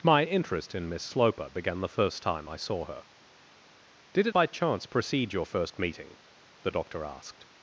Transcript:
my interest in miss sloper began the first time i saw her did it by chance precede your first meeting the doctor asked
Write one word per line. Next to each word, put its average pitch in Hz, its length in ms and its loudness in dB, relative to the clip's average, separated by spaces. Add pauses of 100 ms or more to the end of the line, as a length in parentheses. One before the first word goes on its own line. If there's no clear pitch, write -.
my 156 220 6
interest 160 480 -2
in 87 160 -4
miss 82 140 -6
sloper 113 440 2
began 90 340 -4
the 92 80 -2
first - 340 0
time 78 260 -2
i 78 80 -10
saw 85 300 -6
her 69 180 -12 (1080)
did 202 140 4
it 226 80 -2
by 175 140 6
chance 139 400 0
precede 123 460 0
your 90 140 0
first - 340 -2
meeting 80 360 -4 (460)
the 95 80 -2
doctor 82 340 -6
asked - 440 -14 (140)